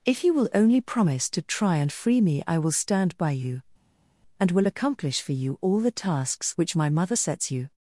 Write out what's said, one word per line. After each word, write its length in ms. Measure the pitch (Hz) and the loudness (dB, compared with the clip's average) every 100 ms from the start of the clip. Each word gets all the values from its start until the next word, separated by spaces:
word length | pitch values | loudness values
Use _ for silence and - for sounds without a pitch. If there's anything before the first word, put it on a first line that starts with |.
If 200 | - 254 | 0 2
you 100 | 359 | 2
will 160 | 320 226 | 2 2
only 260 | 196 220 254 | 4 4 4
promise 480 | - 240 180 131 - | 2 2 2 2 -2
to 140 | - | -4
try 340 | - - 208 156 | -6 -2 2 2
and 160 | 143 | 0
free 280 | - 233 247 | -2 0 2
me 200 | 190 143 - | 4 2 0
I 100 | 165 | 0
will 140 | 156 | 0
stand 440 | 156 - 196 185 - | -2 0 0 0 0
by 120 | 160 | -2
you, 300 | 135 127 127 - - _ _ _ _ - _ | -2 -4 -8 -12 -20 _ _ _ _ -20 _
and 100 | 190 | 0
will 120 | 180 | 2
accomplish 560 | 196 - 277 277 147 - | 0 0 -4 -2 -4 -4
for 120 | - | -4
you 260 | 135 131 139 | -4 -4 -4
all 220 | 185 208 | 0 0
the 100 | 240 | 0
tasks 600 | - 190 147 131 - - | -4 -2 -2 -2 -6 -6
which 220 | - 160 | -4 -2
my 140 | 165 151 | 0 0
mother 280 | 156 180 | 0 0
sets 340 | 233 - 151 - | -2 -2 -4 -4
you. 200 | 127 135 _ | -6 -8 _